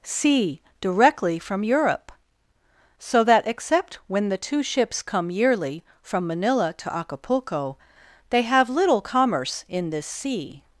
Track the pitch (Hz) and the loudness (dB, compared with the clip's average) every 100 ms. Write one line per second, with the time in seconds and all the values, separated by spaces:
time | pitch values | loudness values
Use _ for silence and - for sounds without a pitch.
0 | - - 302 277 190 131 _ _ 190 185 | -8 0 2 2 0 -4 _ _ -2 6
1 | 262 - 180 165 - 196 214 269 285 - | 6 6 -2 -2 -4 -4 0 2 2 0
2 | - - _ _ _ _ _ _ _ _ | -6 -20 _ _ _ _ _ _ _ _
3 | - 240 226 226 - 233 - 330 - - | 0 2 6 4 4 -8 0 0 0 -16
4 | _ 196 208 190 - 294 277 - 233 - | _ -2 0 -4 -2 -4 -2 -2 -2 -4
5 | - 196 170 180 247 233 147 156 _ _ | -4 -4 -2 0 2 2 -2 -8 _ _
6 | - 190 170 165 208 262 165 - - 165 | -4 -4 -2 -2 0 2 0 -4 -8 -6
7 | 165 139 - 254 254 156 139 135 _ _ | -8 -10 -2 -2 -2 -4 -4 -8 _ _
8 | - _ _ 240 233 262 247 269 381 233 | -20 _ _ 0 2 2 2 2 2 2
9 | - 254 262 156 127 - - 180 170 156 | 2 0 2 0 -4 -10 -6 -6 -4 -6
10 | - - 277 233 139 143 _ _ | -8 -8 -6 -6 -8 -14 _ _